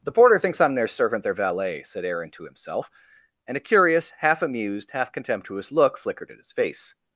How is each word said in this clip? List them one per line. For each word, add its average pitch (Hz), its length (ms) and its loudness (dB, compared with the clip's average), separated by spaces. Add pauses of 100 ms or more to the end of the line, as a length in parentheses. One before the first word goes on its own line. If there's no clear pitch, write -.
"The - 80 -8
porter 226 280 6
thinks - 200 -2
I'm 143 160 4
their 117 120 2
servant 113 360 -2
their 101 100 0
valet," 92 500 -2
said 90 220 -8
Aaron 85 260 -6
to - 140 -16
himself, 78 440 -8 (580)
and 123 80 -8
a 143 60 -4
curious 170 560 4
half 160 240 2
amused, 107 500 -6
half 127 200 -4
contemptuous 101 600 -6
look 143 260 4
flickered - 340 -8
at - 60 -20
his - 140 -20
face. - 440 -4 (200)